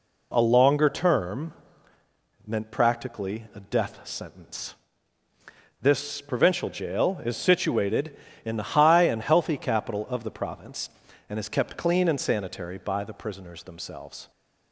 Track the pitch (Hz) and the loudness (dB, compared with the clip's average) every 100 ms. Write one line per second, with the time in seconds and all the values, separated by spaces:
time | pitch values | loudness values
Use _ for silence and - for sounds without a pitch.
0 | _ _ _ 123 120 123 131 147 147 - | _ _ _ 0 4 6 6 6 2 2
1 | 180 131 90 113 160 - - _ _ _ | 2 2 0 -6 -8 -12 -20 _ _ _
2 | _ _ _ _ 104 107 110 - 120 117 | _ _ _ _ -6 -6 -4 2 2 2
3 | 127 - 95 110 110 101 98 120 101 - | -8 -6 -6 -6 -10 -16 -2 -2 -2 -8
4 | - - 85 92 82 - - - _ _ | -14 -12 -12 -14 -16 -12 -12 -16 _ _
5 | _ _ _ _ - - _ _ 127 143 | _ _ _ _ -20 -20 _ _ 2 2
6 | - - - 120 165 185 101 - 92 98 | -2 -12 -6 2 2 2 -6 -6 -4 0
7 | 151 175 117 120 - 180 165 117 101 113 | 0 0 -6 -2 2 2 2 0 2 0
8 | 151 - - - 113 113 101 147 151 170 | -2 -12 -20 -10 -6 -4 0 4 6 6
9 | 170 117 107 165 165 147 - 110 - 104 | 4 0 2 2 2 -4 0 0 0 -6
10 | 107 120 107 - 92 87 101 135 - _ | -4 -6 -6 -6 -6 -6 -12 -12 -14 _
11 | _ - _ 107 104 - 127 - 170 180 | _ -20 _ -6 -2 -2 -2 -2 0 2
12 | 175 139 - 110 95 - 87 95 - 101 | 2 0 0 -2 -2 -8 -8 -8 -4 -4
13 | 101 104 113 95 90 85 - 85 - 76 | -4 -8 -8 -8 -12 -14 -14 -12 -12 -12
14 | 71 - - _ _ _ _ | -12 -16 -18 _ _ _ _